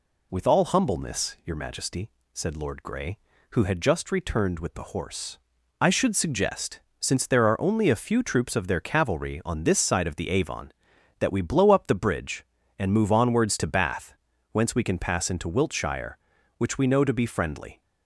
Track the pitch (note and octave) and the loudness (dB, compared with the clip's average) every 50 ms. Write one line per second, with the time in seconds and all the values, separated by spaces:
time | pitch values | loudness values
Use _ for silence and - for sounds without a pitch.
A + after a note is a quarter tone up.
0 | _ _ _ _ _ _ F#2+ F#2 - A#2+ C#3+ F#3+ F3+ - - F#3 G3 C3 F#2 C#2 | _ _ _ _ _ _ -8 0 4 4 4 4 4 4 2 2 2 2 0 -2
1 | C2+ A#1+ - - - - - _ _ - D#2+ D2+ C#2 B1 - - - - - F2 | -4 -6 -6 -6 -6 -6 -8 _ _ -8 -6 -6 -6 -8 -8 -10 -10 -8 -6 -8
2 | G#2 - _ _ _ _ _ - - E2 D2+ D#2 D2+ C#2+ C#2 C2+ _ - G#1 C2+ | -8 -8 _ _ _ _ _ -6 -6 -6 -4 -4 -6 -6 -8 -10 _ -10 -8 -6
3 | C#2+ D#2+ G#2 _ _ _ _ _ _ _ - C3 G#2 F#2 F#2+ E2+ - C3 D#3+ - | -6 -8 -8 _ _ _ _ _ _ _ 0 0 2 2 0 0 2 2 2 2
4 | - - G3 F#3+ - - - A#2 G2+ F#2 F2 D#2+ E2 - _ - - - - G2 | -2 -4 -4 -4 -4 -2 -2 0 0 0 -2 -4 -6 -8 _ -10 -14 -8 -8 -8
5 | C#2+ - - - - - - _ _ _ _ _ _ _ _ _ C#3 E3+ F#3+ - | -8 -8 -10 -12 -12 -12 -14 _ _ _ _ _ _ _ _ _ 2 2 2 2
6 | - B3 G3+ - - E3+ B2+ F#2+ F#2+ - - - - - - - _ _ _ _ | 0 0 0 0 -2 -2 0 -2 -2 -2 -2 -8 -10 -10 -12 -16 _ _ _ _
7 | - - C#3 B2+ - - C3 B2 A2+ G#2+ A2 - B2+ F3+ A3 A3+ A3 D#3+ A2+ - | 0 0 0 0 2 2 4 4 6 4 4 2 0 -2 0 2 2 2 2 2
8 | - - G#3 A#3+ - - - B2+ B2 - - A#2+ F#2 F2+ F#2+ E2 _ - - D#3 | 0 -2 -2 0 0 2 0 0 0 2 -2 -4 0 0 0 -2 _ 0 0 0
9 | D#3+ B2 F2 D2 C#2 C#2+ C#2 D#2 - - E2 D#2 D#2+ - F#3+ - - - A#2 F#2+ | 2 2 0 -4 -4 -6 -8 -8 -6 -4 -4 0 2 2 2 2 2 2 2 0
10 | F2 E2 C#2+ - E2+ - F2+ G2 F2+ - B1 A1 - - _ _ _ _ _ _ | 0 -2 -2 -4 -4 0 2 0 0 0 -4 -10 -10 -16 _ _ _ _ _ _
11 | _ _ _ _ G#2+ E2 F#2 G2 F2+ E2 B2 E3 G3 G#3 G3 F#3 _ - A#2+ F#2 | _ _ _ _ -2 0 0 0 -2 2 2 4 6 6 6 4 _ 0 -2 2
12 | - G#2+ E2 B1+ C2 - - - _ _ _ _ _ _ _ - G2 F#2+ G2+ A2 | 2 0 0 0 -4 -10 -12 -12 _ _ _ _ _ _ _ -4 0 2 4 4
13 | A2 F#2+ G#2+ A2 B2 B2 A#2 A#2 A2+ G#2 - - - D#2+ - F#2+ F2 C2+ - - | 4 4 4 4 4 4 4 2 2 2 0 -2 -2 0 0 0 0 0 -2 -8
14 | - - _ _ _ _ _ _ _ _ _ G#2+ A2+ A2 - B2 A2+ - F#2 F2 | -12 -16 _ _ _ _ _ _ _ _ _ 0 0 2 0 -2 0 0 -2 -2
15 | - - F2+ E2+ - - F#2 E2+ - F2 E2 B2 D3+ D#3+ - - - D2+ C#2 C2 | -2 -2 -2 -2 -2 -2 -4 -4 -4 -2 0 0 0 0 -2 -4 -4 -2 -4 -4
16 | A#1 A1+ - _ _ _ _ _ _ _ _ _ A#2 - - - C3+ B2+ C3 C#3 | -6 -10 -12 _ _ _ _ _ _ _ _ _ -4 -2 0 0 2 2 4 4
17 | C#3+ C3 A#2+ B2 A#2+ A2+ - - F2 D#2+ D2 - - G#1 - _ _ _ _ _ | 4 2 2 0 -2 -2 -2 -2 -2 -2 -4 -10 -12 -16 -18 _ _ _ _ _
18 | _ | _